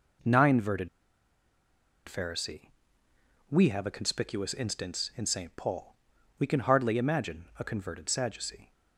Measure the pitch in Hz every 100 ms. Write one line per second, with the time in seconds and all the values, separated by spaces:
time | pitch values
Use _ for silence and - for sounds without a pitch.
0 | _ _ 113 123 147 127 104 95 90 _
1 | _ _ _ _ _ _ _ _ _ _
2 | - - 85 85 - - - _ _ _
3 | _ _ _ _ _ 147 175 98 98 -
4 | 104 - 117 101 95 - 110 - 92 -
5 | - - 104 98 85 - 113 92 - _
6 | _ _ _ _ 143 147 113 135 117 117
7 | 131 160 98 80 85 - - 110 92 80
8 | 80 - 123 - - - - _ _